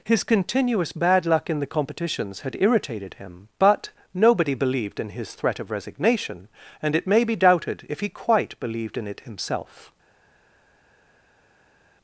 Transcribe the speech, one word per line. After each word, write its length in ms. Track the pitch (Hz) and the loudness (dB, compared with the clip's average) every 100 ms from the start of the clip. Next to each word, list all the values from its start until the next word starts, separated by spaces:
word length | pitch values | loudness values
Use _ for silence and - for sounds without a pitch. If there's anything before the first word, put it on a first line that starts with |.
His 200 | - 226 | 2 0
continuous 680 | - 220 175 254 247 226 165 | 2 0 2 0 0 0 -2
bad 320 | 151 170 185 | 0 2 4
luck 240 | 165 160 - | 4 0 0
in 100 | 151 | -4
the 80 | 139 | -2
competitions 720 | 160 139 139 170 - 101 98 | -2 -2 -4 -6 -4 -6 -6
had 180 | 135 - | -8 0
irritated 560 | 214 185 - 110 95 | 2 2 0 -8 -8
him, 340 | - 98 87 101 _ | -12 -16 -16 -20 _
but 300 | 196 208 - _ _ | 4 4 -4 _ _
nobody 420 | 180 220 208 147 | 4 4 6 0
believed 440 | 127 131 131 104 - | 0 0 0 -4 -6
in 100 | 110 | -8
his 240 | 95 113 | -8 -10
threat 260 | - 131 107 | -4 -4 -4
of 100 | 101 | -6
resignation, 760 | 107 101 98 180 247 - 90 98 _ - - | -6 -8 -2 0 0 -4 -12 -14 _ -20 -6
and 140 | 156 | -2
it 140 | 151 - | -2 2
may 160 | 214 | 2
be 120 | 233 214 | 2 4
doubted 520 | 185 180 - 98 - | 4 4 0 -8 -8
if 120 | 147 | -6
he 80 | 202 | -6
quite 520 | - - 214 110 - | -6 0 2 0 -6
believed 380 | 120 113 110 123 | -6 -4 -6 -6
in 80 | 104 | -8
it 140 | 101 | -10
himself. 720 | - 101 - 110 - - - _ _ _ _ _ _ _ _ _ _ _ _ _ _ _ _ _ _ _ _ _ | -12 -12 -6 -6 -6 -18 -20 _ _ _ _ _ _ _ _ _ _ _ _ _ _ _ _ _ _ _ _ _